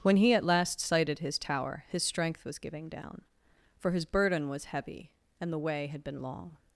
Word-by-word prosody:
When 195 0 +7
he 230 +5 +8
at 215 - +5
last 175 +1 +4
sighted 160 -3 +2
his 145 -3 -1
tower 145 +2 -4
his 180 -3 -1
strength 165 -1 0
was 150 - -8
giving 155 +2 -10
down, - - -12 0.6
for 185 - 0
his 175 -2 0
burden 180 -5 +2
was 140 +1 -6
heavy 145 +3 -8 0.3
and 170 -1 -4
the 155 - -2
way 150 -2 -2
had 145 0 -10
been 140 0 -8
long. 140 +5 -10
160 Hz, 205 wpm, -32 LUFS, 145-175 Hz, 0.6 s, he